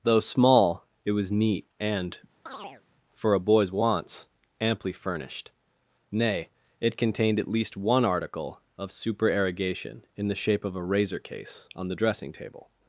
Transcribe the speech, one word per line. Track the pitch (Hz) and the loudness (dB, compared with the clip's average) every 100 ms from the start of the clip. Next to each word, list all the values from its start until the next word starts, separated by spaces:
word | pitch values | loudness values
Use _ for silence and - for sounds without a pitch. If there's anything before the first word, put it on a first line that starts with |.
Though | 117 113 | 4 2
small, | - - 127 127 92 85 _ _ | 2 4 8 8 6 0 _ _
it | 107 | -2
was | 104 95 | -2 0
neat, | 104 110 92 - _ | 0 2 0 -6 _
and, | 107 101 90 - - _ - 240 165 127 _ _ _ | -2 -2 -4 -8 -20 _ -16 -14 -14 -16 _ _ _
for | _ 110 | _ 2
a | 98 | 2
boy's | 92 110 95 | 4 4 4
wants, | 95 113 92 - - - _ _ _ | 0 2 0 -4 -14 -16 _ _ _
amply | 110 110 95 | -2 -2 -4
furnished; | - 95 85 67 - - _ _ _ _ _ _ | -6 -6 -6 -8 -14 -16 _ _ _ _ _ _
nay, | 107 117 92 82 _ _ _ | -2 0 0 -6 _ _ _
it | 113 - | -2 0
contained | 117 104 110 107 | -2 2 2 2
at | - | 0
least | 113 110 101 | -2 -2 -4
one | 101 127 | 0 2
article | 117 90 80 85 73 - _ - | 2 0 -4 -8 -10 -12 _ -12
of | 95 | -10
supererogation, | - 113 104 110 92 95 90 92 90 110 113 _ - | -6 -6 0 2 2 0 0 -4 -4 -8 -14 _ -6
in | 104 | -4
the | |
shape | 98 - 104 | -2 0 0
of | 101 | -2
a | 92 | -6
razor | 87 101 101 92 | 0 0 0 -4
case | - 55 - - - - | -10 -14 -14 -18 -18 -10
on | 92 | -8
the | |
dressing | 92 110 104 67 | -2 -2 -2 -10
table. | - - - - _ | -12 -16 -16 -20 _